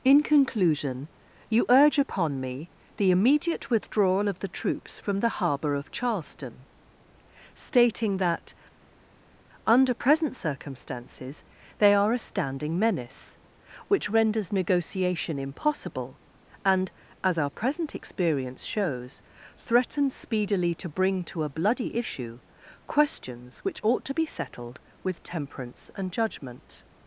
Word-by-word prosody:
In 275 Hz, +3 st, +7 dB
conclusion, 165 Hz, -, +2 dB, 0.4 s
you 225 Hz, +1 st, +3 dB
urge 285 Hz, +4 st, +7 dB
upon 165 Hz, -, 0 dB
me 130 Hz, +6 st, -6 dB, 0.3 s
"the 195 Hz, -2 st, +4 dB
immediate 285 Hz, -, +3 dB
withdrawal 205 Hz, -3 st, +2 dB
of 195 Hz, -3 st, -2 dB
the 195 Hz, -, -3 dB
troops 185 Hz, -, -3 dB
from 200 Hz, -1 st, -2 dB
the 230 Hz, +2 st, 0 dB
harbor 145 Hz, -5 st, 0 dB
of 140 Hz, 0 st, -5 dB
Charleston," 150 Hz, -, -4 dB, 0.9 s
stating 230 Hz, -6 st, +2 dB
that, 175 Hz, -3 st, -1 dB, 1.1 s
"under 250 Hz, +2 st, +5 dB
present 300 Hz, +5 st, +3 dB
circumstances, 135 Hz, -, -7 dB, 0.3 s
they 205 Hz, -1 st, +7 dB
are 205 Hz, +2 st, +4 dB
a 245 Hz, -, +1 dB
standing 155 Hz, -, -2 dB
menace, 160 Hz, -, -2 dB, 0.5 s
which 395 Hz, -, +2 dB
renders 220 Hz, -3 st, +2 dB
negotiation 180 Hz, -3 st, 0 dB
impossible, 140 Hz, -, -3 dB, 0.4 s
and, 190 Hz, -1 st, +3 dB, 0.3 s
as 185 Hz, -3 st, +2 dB
our 145 Hz, -2 st, +1 dB
present 290 Hz, -, -2 dB
experience 135 Hz, -8 st, -2 dB
shows, 135 Hz, -, -3 dB, 0.3 s
threatens 255 Hz, +3 st, +1 dB
speedily 200 Hz, -6 st, 0 dB
to 175 Hz, -, -6 dB
bring 185 Hz, +3 st, +1 dB
to 170 Hz, -3 st, -3 dB
a 150 Hz, -, -5 dB
bloody 210 Hz, -, 0 dB
issue 125 Hz, -, -4 dB, 0.5 s
questions 125 Hz, -, -1 dB
which 390 Hz, -, -3 dB
ought 230 Hz, +3 st, +2 dB
to 275 Hz, -, -3 dB
be 325 Hz, +1 st, +1 dB
settled 120 Hz, -, -8 dB, 0.2 s
with 185 Hz, -2 st, -3 dB
temperance 140 Hz, -6 st, -7 dB
and 190 Hz, -3 st, -4 dB
judgment." 145 Hz, -, -4 dB
190 Hz, 120 wpm, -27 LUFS, 145-230 Hz, 1.1 s, In